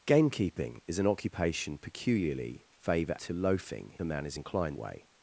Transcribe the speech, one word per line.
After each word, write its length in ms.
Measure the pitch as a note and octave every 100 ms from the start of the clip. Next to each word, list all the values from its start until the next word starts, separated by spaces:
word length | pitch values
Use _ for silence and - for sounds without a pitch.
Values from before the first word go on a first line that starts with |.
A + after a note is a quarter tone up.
| -
Gamekeeping 720 | C#3+ D3+ A2+ F#2 - B1 A#1 -
is 100 | E2+
an 80 |
occupation 720 | G2 G2 G#2 - E2+ D#2+ - D2
peculiarly 880 | - - - A2+ E2 C2+ A#1 C2 _
favour 460 | _ - E2+ E2 -
to 160 | -
loafing 640 | F2 F#2+ F#2+ - G#1+ G1+ -
a 60 |
man 220 | E2+ D2+ D2
is 100 |
inclined 420 | D2 - G2 D#2+
way. 300 | C#2 G#1+ G1+ - _